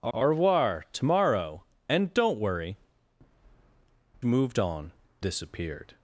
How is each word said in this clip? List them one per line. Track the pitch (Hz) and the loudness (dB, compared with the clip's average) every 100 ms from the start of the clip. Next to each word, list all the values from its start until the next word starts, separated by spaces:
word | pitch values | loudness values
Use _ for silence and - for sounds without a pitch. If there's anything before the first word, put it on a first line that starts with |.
Au | 117 | -4
au | 113 | 0
revoir, | 135 160 185 180 120 82 - | 2 4 4 4 2 -2 -8
tomorrow! | - 131 185 185 104 80 78 _ _ - | -4 0 2 4 2 -2 -10 _ _ -2
And | 160 190 | 0 2
don't | 240 226 117 | 2 0 0
worry!" | 104 87 82 101 _ _ _ _ - _ - - _ _ _ _ _ - | -2 -2 -6 -10 _ _ _ _ -20 _ -20 -20 _ _ _ _ _ -4
Moved | 123 127 131 120 | 0 2 2 0
on, | 92 78 78 - _ _ | -2 -4 -10 -18 _ _
disappeared. | 95 - 82 - 82 73 - - | -6 -6 -10 -8 -8 -8 -14 -20